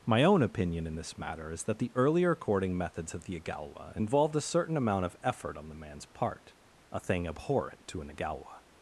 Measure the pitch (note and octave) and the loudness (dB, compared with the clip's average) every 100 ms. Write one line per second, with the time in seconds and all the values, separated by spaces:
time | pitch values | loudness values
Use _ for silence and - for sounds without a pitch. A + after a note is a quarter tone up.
0 | - A2+ D#3+ G3+ A2 - F2+ E2 E2 D#2+ | 6 6 8 8 6 2 0 0 -4 -6
1 | D#2+ - D2+ D#2+ D#2+ E2 - G#2+ B2 - | -8 -8 -8 -8 -8 -6 -4 -2 -2 2
2 | C3 E3+ F3+ D#3+ - G2 F#2+ F2+ E2 - | 4 4 2 2 2 2 2 0 -2 -6
3 | D#2+ F2+ - F2 - D2+ D2 D2 D#2+ E2+ | -8 -8 -8 -8 -6 -8 -10 -12 -10 -4
4 | G#2+ C#3+ D#3 D3+ - E3+ D#3+ D#3 A#2 G2 | 2 4 4 2 0 0 0 0 2 2
5 | F2+ - B2+ - - D#2 D#2 D#2 D2+ D2 | 0 -2 -4 -4 -8 -10 -12 -14 -14 -14
6 | - - A#2 - - - - - _ G2+ | -16 -4 -4 -4 -16 -20 -20 -20 _ -8
7 | - F2+ E2+ D#2+ - C3+ C2 - - F#2 | -2 0 0 -6 0 0 0 -10 -12 -10
8 | D2 D2 D#2+ C#2 - - - - | -10 -6 -4 -4 -10 -18 -20 -20